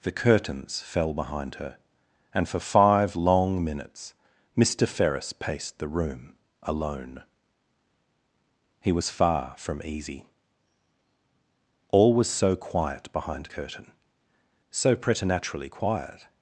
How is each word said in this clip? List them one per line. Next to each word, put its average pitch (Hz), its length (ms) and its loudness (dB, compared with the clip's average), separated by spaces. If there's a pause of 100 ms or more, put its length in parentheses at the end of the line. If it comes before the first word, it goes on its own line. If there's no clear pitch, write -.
The 92 80 -2
curtains 92 680 0
fell 80 320 -2
behind 73 420 -6
her, 69 220 -12 (560)
and 92 140 0
for 90 120 -4
five 101 560 6
long 92 460 2
minutes - 520 -8 (420)
Mister 117 300 2
Ferris 73 480 -2
paced - 440 -10
the 76 100 -8
room 73 480 -4 (260)
alone. 71 640 -6 (1600)
He 92 140 2
was 85 160 -2
far 73 480 0
from 73 260 -8
easy. 76 420 -10 (1700)
All 107 220 8
was 117 160 2
so 95 260 2
quiet 76 560 -6
behind 76 380 -6
curtain, - 420 -12 (800)
so - 240 2
preternaturally 90 760 -2
quiet. 90 600 -6 (140)